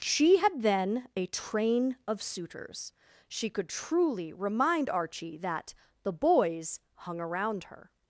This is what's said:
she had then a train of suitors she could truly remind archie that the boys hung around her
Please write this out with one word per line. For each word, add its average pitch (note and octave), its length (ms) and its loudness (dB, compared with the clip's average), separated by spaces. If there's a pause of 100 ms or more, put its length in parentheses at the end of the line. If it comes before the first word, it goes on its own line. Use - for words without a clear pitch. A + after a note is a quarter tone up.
she E4+ 360 6
had F4 260 2
then G#3 540 2
a F#3 120 -2
train A#3+ 680 0 (100)
of G#3 140 -4
suitors - 720 -10 (340)
she - 220 -4
could F#3 200 -4
truly C4 640 0
remind B3+ 580 0
archie E3 480 -4
that E3 380 -6 (300)
the G3 80 -2
boys E3+ 680 2 (160)
hung E3+ 240 -10
around F3+ 460 -4
her - 260 -20 (180)